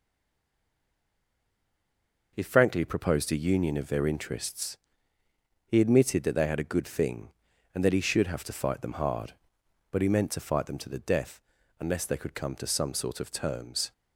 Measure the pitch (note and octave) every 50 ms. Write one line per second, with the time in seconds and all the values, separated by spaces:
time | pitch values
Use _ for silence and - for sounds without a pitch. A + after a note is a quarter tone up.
0 | _ _ _ _ _ _ _ _ _ _ _ _ _ _ _ _ _ _ _ _
1 | _ _ _ _ _ _ _ _ _ _ _ _ _ _ _ _ _ _ _ _
2 | _ _ _ _ _ _ _ - G2 - - B2+ B2+ G#2 - F2 E2 - - E2+
3 | - F#2 D#2+ D2+ - - E2 D2 D#2 F2+ F#2+ F#2+ F2+ D#2 D2 D2 C2+ - D2 C#2+
4 | C#2+ D2+ D2+ D2+ - - - - - - - - - - - _ _ _ _ _
5 | _ _ _ _ _ _ _ _ _ _ _ _ _ _ - A2+ A2 A2 A#2+ C3
6 | C3 - - E2+ C2+ D#2+ B1+ D2 D#2 D#2 D#2 D2 D2+ - - F2 D2+ - - -
7 | D#2+ B1+ A#1+ A1+ A1 - _ _ _ _ _ _ _ _ _ F#2 F#2 F#2+ F2+ G2
8 | F#2 - - A#2 G2+ F#2+ E2+ - - - - - - C2+ C2 - - A#1 A#1+ -
9 | D2+ C#2+ A#1+ A#1 A1 - - _ _ _ _ _ _ _ _ _ _ _ - F#2+
10 | F#2+ G2 G#2 G#2 G2+ - - - - - D2 D2 - - C#2+ C#2 - - C2+ C2
11 | - - F#2 D#2 B1 - - - _ _ _ _ _ _ _ _ D2+ E2 F2+ E2+
12 | - - C#2+ C2+ - C#2+ _ - - C#2 C2 - B1 - - - D#2+ C#2 B1+ -
13 | - B1 B1 - - - - - - D#2+ C2 B1 A#1+ A#1+ B1 - - - _ _
14 | _ _ _